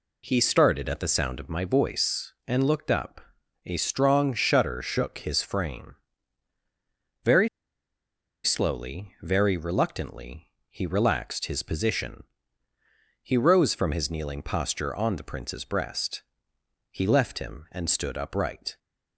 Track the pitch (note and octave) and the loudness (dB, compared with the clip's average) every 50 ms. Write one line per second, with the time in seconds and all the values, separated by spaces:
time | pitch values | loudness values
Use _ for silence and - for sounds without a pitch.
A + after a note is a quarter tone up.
0 | _ _ _ _ - - C3 B2 - - - E3+ D#3 A#2 D#2 C#2 C#2 C#2+ C#2 - | _ _ _ _ -4 0 2 2 2 4 6 6 6 6 6 2 -2 -4 -2 -2
1 | - D#2 - - D2 B1+ C2 B1+ - D2+ E2 E2+ F#2 F#2+ B2 C#3 A#2+ - - - | -2 -2 0 0 0 -2 -2 -6 -6 -4 -4 -4 0 2 4 4 4 2 0 -2
2 | - - - - - - _ _ _ - B2 C3 C3+ C#3 D#3 D3 _ - A#2 D#2 | -2 -2 -2 -6 -8 -12 _ _ _ -2 0 2 2 2 0 0 _ 0 0 0
3 | - - _ - - _ _ _ _ _ _ _ _ - F2+ F2+ - - - - | 0 -6 _ -20 -20 _ _ _ _ _ _ _ _ -6 -4 -2 -2 -4 0 2
4 | C3+ C#3 C#3 C#3+ C#3+ C#3 B2 - - - D3 C3 - C2+ B1 B1 - - - - | 4 4 4 4 2 0 0 -2 0 4 4 4 4 2 -4 -6 -8 -4 -2 -2
5 | - - _ - - D#2 C#2+ - - - - G2+ F2+ D2+ B1+ A1+ - - - _ | -2 -2 _ -8 -6 -2 -2 -2 -4 -2 -2 -2 -2 -2 -6 -8 -14 -16 -20 _
6 | _ _ _ _ _ _ _ _ _ _ _ _ _ _ _ _ _ _ _ _ | _ _ _ _ _ _ _ _ _ _ _ _ _ _ _ _ _ _ _ _
7 | _ _ _ _ _ A2 C3 F3+ G#3+ A3+ _ _ _ _ _ _ _ _ _ _ | _ _ _ _ _ 4 6 6 4 2 _ _ _ _ _ _ _ _ _ _
8 | _ _ _ _ _ _ _ _ - - - - G2+ E2 C#2 A#1+ B1 B1+ C#2 F2 | _ _ _ _ _ _ _ _ -4 -2 0 2 2 0 0 -2 -6 -8 -8 -8
9 | G#2 - _ _ - E2 F#2 G2 G#2 G2+ F#2+ E2+ D2+ E2+ F2+ A2 D#3+ - - - | -10 -12 _ _ -4 0 2 4 4 2 2 0 -2 -2 0 0 0 0 -2 -8
10 | D2+ - G1+ A#1+ A#1+ B1 B1+ - _ _ _ _ _ _ _ - F#2+ E2 F2 G2+ | -8 -8 -8 -12 -12 -12 -14 -16 _ _ _ _ _ _ _ -6 -4 0 2 2
11 | A2+ A2+ E2 B1 A1 - - - - - D2+ C#2 - - E2 D2+ G#2+ A2+ - - | 2 2 2 0 -4 -8 -8 -8 -6 -4 -6 -6 -4 -4 -4 0 0 0 0 -2
12 | - A1+ - - - _ _ _ _ _ _ _ _ _ _ _ _ _ _ _ | -6 -8 -10 -16 -20 _ _ _ _ _ _ _ _ _ _ _ _ _ _ _
13 | _ _ _ _ _ - C3 A#2+ A#2 D#3+ F#3 F#3+ D#3 A2+ - - F#2+ D#2+ D2+ F2 | _ _ _ _ _ 2 2 4 6 6 6 6 6 4 2 0 0 0 0 -2
14 | D2 - - D#2 D2+ D2 C#2+ C#2+ - - - E2 C#2+ - - - D2 C#2+ - - | -2 -2 -4 -4 -4 -4 -6 -6 -6 -4 -2 -2 -2 -2 -4 -4 -4 -4 -2 -2
15 | G#2+ A2+ G2 - - - - C2+ A1+ - - - - _ G2 F#2+ C2+ A1+ - - | -2 -2 -2 -2 -4 -8 -8 -8 -6 -6 -8 -8 -6 _ -2 -2 -2 -2 -4 -6
16 | - - - - _ _ _ _ _ _ _ _ _ _ _ _ _ _ _ - | -6 -6 -8 -10 _ _ _ _ _ _ _ _ _ _ _ _ _ _ _ -2
17 | F#2+ F#2+ B2 C#3 A#2+ - - - C2 A1 A1 B1+ D2+ _ - F#2 F2 F2 - - | 2 4 4 4 2 0 -4 -10 -8 -8 -10 -12 -16 _ -6 -4 -2 -2 -2 -2
18 | - C#2 B1+ C#2 C#2+ - - G2 F#2 C2 - - _ - - _ _ _ _ _ | -2 -4 -4 -4 -6 -4 -2 -2 -2 -2 -4 -8 _ -12 -12 _ _ _ _ _
19 | _ _ _ | _ _ _